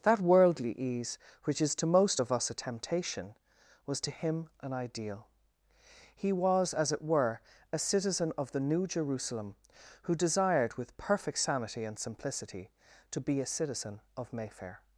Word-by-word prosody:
That 220 +1 +6
worldly 175 -9 +7
ease 125 -2 -3 0.2
which 150 0 -1
is 150 -1 +3
to - - -1
most 185 -2 +6
of 130 -1 0
us 120 -2 +2
a 115 - -8
temptation 125 - -4 0.5
was 140 -1 -2
to 145 - -1
him 160 +1 -3
an 135 -1 -7
ideal. 110 -4 -7 0.9
He 195 - -1
was 185 -1 +3
as 155 -1 +2
it 150 - -2
were 145 -8 +2 0.3
a 160 - 0
citizen 180 -2 +2
of 140 -4 -4
the 140 - -1
New 160 +7 +1
Jerusalem 130 - -3 0.5
who 175 - +1
desired 175 -6 +3
with 125 -1 -9
perfect 195 -8 -1
sanity 115 -3 0
and 110 -1 -9
simplicity 110 -5 -7 0.4
to - - -4
be 140 +1 0
a 130 - -5
citizen 115 -10 -3 0.2
of 125 -2 -9
Mayfair. 105 -5 -10
140 Hz, 160 wpm, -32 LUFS, 120-170 Hz, 0.9 s, worldly